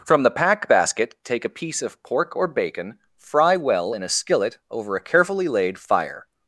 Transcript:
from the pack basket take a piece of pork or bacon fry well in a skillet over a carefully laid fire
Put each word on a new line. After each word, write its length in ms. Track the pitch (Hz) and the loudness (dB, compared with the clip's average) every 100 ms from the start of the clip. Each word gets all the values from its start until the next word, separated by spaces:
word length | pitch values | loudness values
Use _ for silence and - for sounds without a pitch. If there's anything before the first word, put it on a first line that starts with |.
from 180 | - 156 | 2 4
the 80 | 123 | 4
pack 360 | - 175 208 - | 2 2 0 4
basket 480 | 104 85 - 117 - | 4 4 0 -4 -4
take 220 | - 120 | -4 -4
a 40 | 110 | -4
piece 340 | - 165 - | -8 -8 -6
of 180 | 117 - | -8 -10
pork 340 | - 123 170 | -4 -4 -2
or 120 | - 180 | -2 -2
bacon 500 | 123 87 87 92 - _ _ | -2 -4 -6 -12 -14 _ _
fry 380 | - 147 165 | -2 2 2
well 380 | 185 139 92 87 | 2 0 0 -2
in 140 | 113 | -6
a 40 | 92 | -6
skillet 500 | - - 156 104 - _ | -6 -2 -2 -2 -6 _
over 240 | 113 104 | -10 -6
a 80 | 95 | -6
carefully 460 | - 170 175 196 175 | 0 2 2 -2 -2
laid 280 | 110 92 95 | 0 0 -4
fire 520 | - 95 76 67 - _ | -2 -2 -2 -12 -20 _